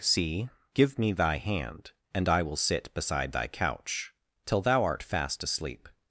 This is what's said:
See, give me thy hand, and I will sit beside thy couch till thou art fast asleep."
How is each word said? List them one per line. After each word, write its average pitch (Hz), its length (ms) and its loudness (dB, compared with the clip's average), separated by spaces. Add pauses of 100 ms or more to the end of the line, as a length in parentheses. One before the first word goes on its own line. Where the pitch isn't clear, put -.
See, 90 480 0 (240)
give 139 260 4
me 110 140 2
thy 80 240 2
hand, 80 540 -6 (220)
and 92 140 2
I 87 140 4
will 76 140 -2
sit - 380 -2
beside 69 380 -2
thy 60 160 -2
couch - 640 -4 (320)
till 101 160 2
thou 123 220 2
art 80 200 -2
fast - 400 -4
asleep." - 440 -6 (220)